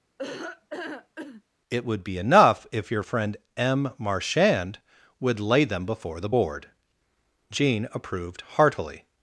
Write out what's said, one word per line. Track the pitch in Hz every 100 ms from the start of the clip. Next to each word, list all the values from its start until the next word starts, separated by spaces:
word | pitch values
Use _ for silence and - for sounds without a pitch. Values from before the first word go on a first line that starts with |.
| _ _ 285 269 339 - _ 320 320 277 _ - 285 226 _ _ _
It | 120 120
would | 107
be | 95 90
enough | 101 190 135 104 -
if | 113 -
your | 107
friend | - 120 107 104 _ -
M. | 127 135 139 -
Marchand | 107 95 - 151 202 117 90 107 _ _ _ _
would | 127 107
lay | 104 131
them | 135 95 92
before | 113 85 80
the | 101
board." | 123 85 71 - _ _ _ _ _ _ _ _
Jean | - 143 110 117
approved | - - 95 87 -
heartily. | - - 151 - 76 - _ _